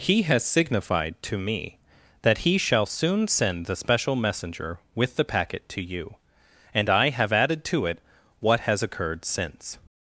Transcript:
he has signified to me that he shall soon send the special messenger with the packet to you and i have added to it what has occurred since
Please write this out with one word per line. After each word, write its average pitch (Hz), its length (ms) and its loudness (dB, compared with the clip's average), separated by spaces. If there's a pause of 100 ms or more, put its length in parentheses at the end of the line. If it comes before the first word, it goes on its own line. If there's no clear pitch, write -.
he 208 220 4
has 143 200 2
signified 95 760 0
to - 160 -6
me 95 400 -6 (460)
that 110 160 6
he 180 180 2
shall 110 300 2
soon 202 400 0
send 87 400 0
the 92 80 -2
special 120 400 0
messenger 90 640 -4 (160)
with 123 200 0
the 151 80 0
packet - 460 -2
to - 120 -8
you 87 340 -8 (560)
and 107 160 2
i 110 220 4
have 117 220 0
added 143 320 2
to 143 220 0
it 85 120 -2 (400)
what 113 220 4
has 107 240 0
occurred 82 400 -6
since - 560 -8 (220)